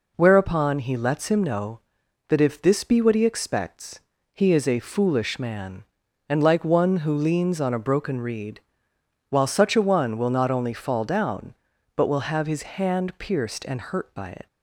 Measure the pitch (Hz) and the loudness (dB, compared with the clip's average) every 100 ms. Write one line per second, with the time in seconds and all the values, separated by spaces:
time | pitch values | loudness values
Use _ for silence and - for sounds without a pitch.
0 | _ - 175 196 190 165 143 143 123 127 | _ 4 6 6 4 0 0 -2 -4 -2
1 | 120 147 - 214 175 104 104 113 _ _ | -2 -2 -2 0 0 -4 -6 -10 _ _
2 | _ _ _ 156 147 - 170 208 - 240 | _ _ _ 2 2 4 2 2 2 2
3 | 226 220 226 - - 110 87 _ - - | 4 4 2 0 -4 -4 -4 _ -20 -20
4 | _ _ _ - 190 160 135 120 - - | _ _ _ 0 4 4 4 0 -2 0
5 | 196 135 104 - 120 107 95 95 - _ | 2 2 -2 -6 -6 -6 -10 -12 -20 _
6 | _ _ _ 147 151 165 160 170 180 185 | _ _ _ 2 4 2 2 2 2 0
7 | 156 147 156 175 180 165 131 120 113 139 | 0 0 0 0 0 -2 -2 -2 -2 -2
8 | 143 127 120 113 104 107 _ _ _ _ | -2 -6 -6 -8 -10 -14 _ _ _ _
9 | _ _ _ 139 135 - 208 233 196 190 | _ _ _ 0 0 2 4 4 2 2
10 | 123 110 120 127 127 127 123 117 - 117 | 0 -2 -2 0 0 -2 -4 -6 -4 -4
11 | 113 196 170 98 - - _ _ _ - | -2 -2 -2 -6 -12 -20 _ _ _ -2
12 | 143 143 139 156 151 151 - - 190 185 | 0 0 -2 -4 -2 -6 -8 -4 -2 -2
13 | 185 - - 180 110 - - 131 - 185 | -4 -8 -4 -4 -4 -8 -8 -8 -6 -8
14 | - - 92 - - _ | -8 -12 -12 -14 -18 _